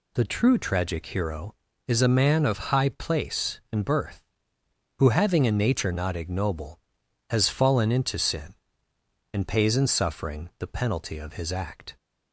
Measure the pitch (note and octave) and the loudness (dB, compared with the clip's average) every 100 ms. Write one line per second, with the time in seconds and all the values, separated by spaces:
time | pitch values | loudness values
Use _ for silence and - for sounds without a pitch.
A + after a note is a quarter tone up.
0 | _ - A2 - B3 B3 - F#2 F2+ E2+ | _ -4 -4 2 4 4 2 -2 0 -4
1 | - G2 E2 D#2 F#2+ _ _ _ - A#2 | -4 -4 -4 -6 -10 _ _ _ -4 2
2 | B2 B2+ C#3 D#3+ C#3 G2+ - C3+ C3+ - | 4 4 4 4 2 0 0 2 2 -2
3 | - E3 - - - - _ G#2+ F#2+ D3 | -4 -4 -2 -6 -8 -10 _ -2 0 -2
4 | - - _ _ _ _ _ _ _ _ | -2 -14 _ _ _ _ _ _ _ _
5 | C3 A#2+ G3+ F3 B2 G#2 G#2+ C3 G2 F2 | 4 4 2 4 4 4 2 2 -2 -2
6 | F#2 F2 E2+ F2+ G#2 D#2+ C#2 - _ _ | -2 -4 -4 -2 -2 -2 -8 -14 _ _
7 | _ _ _ A2+ - - C3 C3 A2 B2 | _ _ _ 0 0 2 2 4 2 2
8 | B2+ - - D#2 D2+ - _ _ _ _ | 0 -4 -4 -4 -10 -18 _ _ _ _
9 | _ _ _ G2+ F#2+ A2 G#2+ A#2+ C#3 - | _ _ _ -6 0 2 2 2 0 0
10 | E2+ - D#2+ D2+ E2 _ - - B2 E2+ | -2 -2 -8 -8 -12 _ -10 -4 -2 -2
11 | - D#2 D2+ - E2 F#2 E2+ - - - | -6 -10 -10 -8 -6 -4 -6 -12 -20 -20
12 | _ _ _ | _ _ _